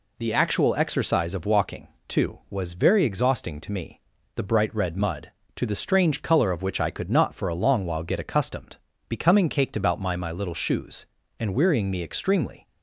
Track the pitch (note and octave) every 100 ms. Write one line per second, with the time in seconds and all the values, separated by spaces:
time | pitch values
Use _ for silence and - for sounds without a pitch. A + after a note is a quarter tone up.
0 | _ _ A#2 A#2 E3+ - C3+ G#2+ D#3+ D3
1 | - G#2 F2 F2+ G2+ G#2 - - - _
2 | - - G2 - _ G2 F2+ F2 D3 G#3+
3 | C3+ F#2+ B2 C3 - D2+ - G2+ D#2+ -
4 | _ _ _ - G2 A2+ G#2+ G#2+ F#2 E2+
5 | G2+ D2 - _ _ - A2+ G#2 - F#3+
6 | F3 C#3+ - E3 G#2 E2+ F#2+ - E2 -
7 | F2+ C3 - - F#2 E2+ A2+ A#2+ F2 D#2+
8 | E2+ F2 - D3 - - - - _ _
9 | _ A2+ - G3+ E3+ - - - F#2 E2+
10 | F#2 F2+ F2 E2+ F#2 E2 - A2+ - -
11 | - _ _ _ A2 G2 F3+ C3+ G2 F#2
12 | E2 - - G3 F#2 - _ _